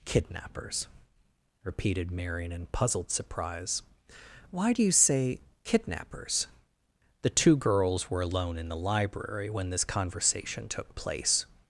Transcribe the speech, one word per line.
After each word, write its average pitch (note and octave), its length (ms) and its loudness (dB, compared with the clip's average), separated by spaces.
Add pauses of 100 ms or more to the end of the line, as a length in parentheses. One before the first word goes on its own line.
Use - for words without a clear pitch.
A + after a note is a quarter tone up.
"Kidnappers," - 800 -4 (760)
repeated F#2 460 -2
Marion F2 420 -6
in F2 160 -8
puzzled - 440 -2
surprise. - 720 -6 (680)
"Why G3+ 220 0
do A#3 100 2
you G3 80 4
say C3 480 4 (240)
kidnappers?" - 840 -2 (760)
The B2+ 80 2
two D#3+ 260 8
girls F#2+ 540 2
were F2+ 100 0
alone F2 380 -2
in D#2+ 100 -6
the D#2+ 60 -4
library G2+ 760 -2
when F#2+ 220 -4
this F2+ 120 0
conversation G2+ 840 -2
took - 280 -8
place. - 500 -2 (240)